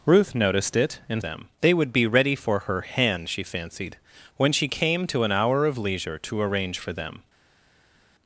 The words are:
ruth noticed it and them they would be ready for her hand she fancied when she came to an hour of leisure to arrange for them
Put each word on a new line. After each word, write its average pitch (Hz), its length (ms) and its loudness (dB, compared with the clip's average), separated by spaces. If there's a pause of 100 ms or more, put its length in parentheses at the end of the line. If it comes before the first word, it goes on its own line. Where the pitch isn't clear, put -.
ruth 190 260 6
noticed 98 420 2
it 123 320 0
and 113 160 -2
them 80 320 -8 (120)
they 175 120 6
would 151 160 0
be 117 160 2
ready 135 300 4
for 104 240 0
her 92 220 -4
hand 95 460 -2
she - 140 -6
fancied 87 540 -8 (400)
when 143 160 2
she 139 160 0
came 170 400 0
to 117 160 0
an 104 80 0
hour 127 340 2
of 139 100 -2
leisure 92 420 -4
to 107 220 -6
arrange 98 380 -2
for - 140 -8
them 80 320 -10 (1000)